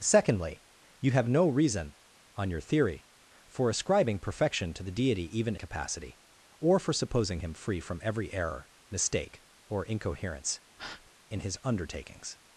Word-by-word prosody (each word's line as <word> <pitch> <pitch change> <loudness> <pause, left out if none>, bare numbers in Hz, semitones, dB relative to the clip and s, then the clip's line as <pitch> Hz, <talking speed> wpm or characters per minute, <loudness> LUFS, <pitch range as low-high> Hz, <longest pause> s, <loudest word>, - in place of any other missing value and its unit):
Secondly, 105 - +5 0.4
You 135 - +3
have 130 -2 +4
no 155 +9 +6
reason, 125 - +2 0.4
on 100 -1 -2
your 85 -3 -3
theory, - - +1 0.4
for 125 -2 +1
ascribing 115 - +3
perfection 80 0 0
to 95 - -10
the 95 - -7
Deity, 110 -4 0
even 115 -1 0
capacity, - - -6 0.4
or 180 +5 +6
for 165 - -1
supposing 105 - +1
him 80 -3 -7
free 95 +3 -4
from 85 +1 -8
every 110 -2 -2
error, 85 -4 -4 0.2
mistake, - - 0 0.3
or - - -2
incoherence, 110 -1 -3 0.7
in - - -5
his 95 -1 -4
undertakings. 105 - -5
110 Hz, 145 wpm, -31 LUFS, 90-130 Hz, 0.7 s, no